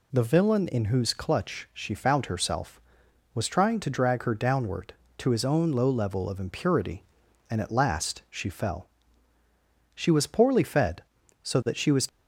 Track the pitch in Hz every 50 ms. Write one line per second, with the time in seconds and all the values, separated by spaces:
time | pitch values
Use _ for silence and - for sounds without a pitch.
0 | _ _ - 127 117 113 156 170 196 214 220 208 180 - - 120 110 98 123 127
1 | 117 - - - - - 160 120 92 - - - - _ _ - - - 104 -
2 | - 127 143 139 120 - 90 87 - - 85 82 87 - - - _ _ _ _
3 | _ _ _ _ _ _ _ 117 113 - - 180 196 220 233 214 - 147 127 -
4 | 127 123 127 117 - 123 117 107 123 123 135 139 120 101 92 90 - - - _
5 | _ _ _ - - 131 120 110 117 131 151 160 170 165 143 120 123 135 131 117
6 | 104 98 95 95 92 98 98 95 95 92 - - - 175 180 131 95 - - -
7 | - _ _ _ _ _ _ _ _ _ 117 110 98 - 107 123 143 127 80 78
8 | - - - - _ _ - - - - - - 117 98 82 92 - _ _ _
9 | _ _ _ _ _ _ _ _ _ _ _ _ _ _ _ _ _ _ _ -
10 | - 175 160 147 139 - - - 233 269 269 220 - - - 151 104 82 85 -
11 | _ _ _ _ _ _ _ _ _ - - 135 120 117 - - - 151 143 135
12 | - - _ _ _